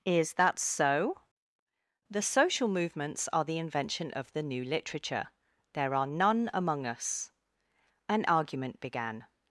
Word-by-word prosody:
"Is 170 -3 +3
that 180 0 +5
so? 145 - +2 0.9
The 205 -1 -2
social 270 - +4
movements 170 -6 -2
are 160 -1 +2
the 160 0 -3
invention 160 0 -3
of 135 -2 -8
the 155 - -3
new 130 -4 -4
literature. 155 +2 -3 0.4
There 135 -2 -1
are 135 0 +2
none 210 +10 +3
among 160 -7 0
us." 115 -1 -3 0.8
An 215 +1 +2
argument 145 -6 +1
began. 115 -3 -6
155 Hz, 135 wpm, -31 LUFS, 135-185 Hz, 0.9 s, that